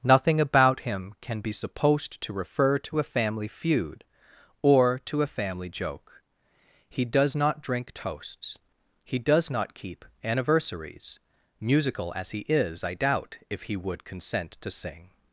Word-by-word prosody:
Nothing 135 +5 +6
about 135 -2 +6
him 95 +1 -6
can 115 -4 -6
be 110 - -4
supposed 145 +7 0
to 105 - -3
refer 135 +9 +1
to 155 +2 -4
a - - +3
family 110 -5 -1
feud 130 - -2 0.6
or 130 -3 +6
to 150 +3 -1
a 150 - +2
family 95 -7 -5
joke. - - -8 0.7
He 125 - -2
does 140 +4 +3
not 150 +1 +1
drink 125 -3 -4
toasts; - - -8 0.4
he 130 - -3
does 150 +5 +4
not 110 -6 -3
keep 90 -3 -12 0.2
anniversaries; 115 - 0 0.4
musical 130 - +1
as 95 0 0
he 105 -1 -6
is 95 - +1
I 90 0 -3
doubt - - -1
if - - -7
he 105 - -5
would 95 -2 -7
consent 90 -4 -3
to - - -6
sing. 85 +2 +1
125 Hz, 155 wpm, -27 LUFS, 95-145 Hz, 0.7 s, Nothing